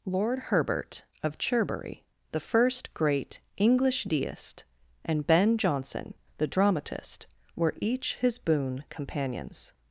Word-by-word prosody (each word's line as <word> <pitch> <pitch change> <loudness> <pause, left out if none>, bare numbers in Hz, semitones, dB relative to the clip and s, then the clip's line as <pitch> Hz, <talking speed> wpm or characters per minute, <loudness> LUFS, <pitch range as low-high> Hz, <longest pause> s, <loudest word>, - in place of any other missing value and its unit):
Lord 205 +7 0
Herbert, - - 0 0.2
of 155 -1 -2
Cherbury, 235 -1 -1 0.3
the - - -1
first 250 +2 +2
great 145 -3 0 0.2
English 255 +5 +4
Deist, 150 -4 -3 0.4
and 150 -3 -1
Ben 200 +8 +6
Jonson, 140 - -1 0.2
the 155 - +2
dramatist, 185 -2 0 0.3
were 165 -2 +1
each 250 +5 -1
his 250 -1 +1
boon 140 - 0
companions. 140 -3 -4
185 Hz, 115 wpm, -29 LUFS, 145-235 Hz, 0.4 s, Ben